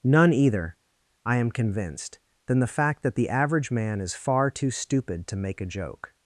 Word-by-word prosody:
None 160 +6 +7
either, 105 - +2 0.5
I 120 +2 +2
am 120 -1 +1
convinced, 105 - -4 0.3
than 125 0 +3
the 125 - +3
fact 150 +3 0
that 135 - -1
the 120 - +1
average 145 +3 +1
man 110 -4 -2
is 90 -2 -5
far 135 0 +2
too 135 -1 -2
stupid 105 - -3
to - - -6
make 95 0 -6
a - - -5
joke. 95 -2 -10
120 Hz, 190 wpm, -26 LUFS, 100-135 Hz, 0.5 s, None